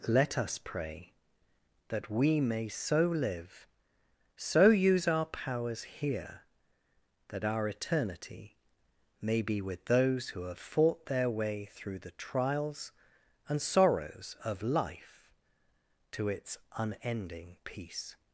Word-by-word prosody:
Let 130 +6 +4
us - - -1
pray 80 -1 -8 0.8
that - - -4
we 145 +8 +3
may 115 -4 -1
so 155 - +2
live, 130 - -3 0.7
so 185 +7 +7
use 190 -4 +5
our 160 -1 +3
powers 120 -6 -4
here 145 -6 -5 0.9
that - - -6
our 110 0 0
eternity 105 - -4 0.6
may 110 +1 +1
be 105 -1 -2
with 95 -1 -7
those 130 0 +3
who 90 -4 -7
have 90 0 -8
fought 160 +1 +2
their 125 -2 +1
way 105 -2 -3
through 100 -2 -10
the 90 - -14
trials 140 +8 -3 0.6
and 145 0 0
sorrows 190 -1 +3
of - - -5
life - - -3 0.8
to 105 -1 -2
its 100 - -6 0.2
unending 100 -6 -6
peace." - - -9
120 Hz, 120 wpm, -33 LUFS, 105-150 Hz, 0.9 s, so